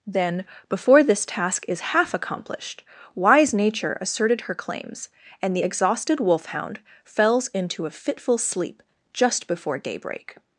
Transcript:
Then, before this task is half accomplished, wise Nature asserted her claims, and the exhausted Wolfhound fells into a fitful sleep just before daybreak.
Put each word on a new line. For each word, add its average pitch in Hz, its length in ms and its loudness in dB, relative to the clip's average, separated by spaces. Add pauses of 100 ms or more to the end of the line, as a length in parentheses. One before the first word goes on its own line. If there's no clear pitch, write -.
Then, 180 400 -2 (240)
before 262 340 8
this 302 220 2
task - 420 -4
is 175 140 -4
half - 340 0
accomplished, - 720 -10 (320)
wise 247 380 6
Nature 208 460 0
asserted 220 420 0
her - 120 -8
claims, - 560 -10 (320)
and 185 140 0
the 175 80 0
exhausted 220 580 0
Wolfhound 170 600 -2 (240)
fells 233 500 2
into 180 320 -4
a 156 60 -6
fitful - 460 -2
sleep - 460 -4 (300)
just - 340 0
before 151 300 -4
daybreak. - 580 -10 (240)